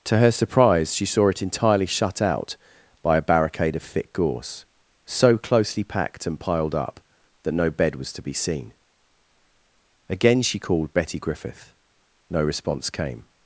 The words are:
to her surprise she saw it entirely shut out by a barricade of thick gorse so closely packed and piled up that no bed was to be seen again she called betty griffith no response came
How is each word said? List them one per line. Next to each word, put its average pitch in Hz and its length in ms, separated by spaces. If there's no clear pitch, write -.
to 113 120
her 117 140
surprise 107 640
she - 120
saw 101 240
it 92 120
entirely 98 440
shut - 360
out 76 360
by 80 140
a 78 100
barricade 80 480
of - 80
thick - 300
gorse 69 520
so 120 320
closely 107 460
packed - 420
and 80 140
piled 80 360
up 71 240
that 78 100
no 85 160
bed 80 260
was 67 180
to - 80
be 69 120
seen 67 400
again 117 320
she 107 180
called 80 340
betty 82 260
griffith - 540
no 85 120
response 73 480
came 62 360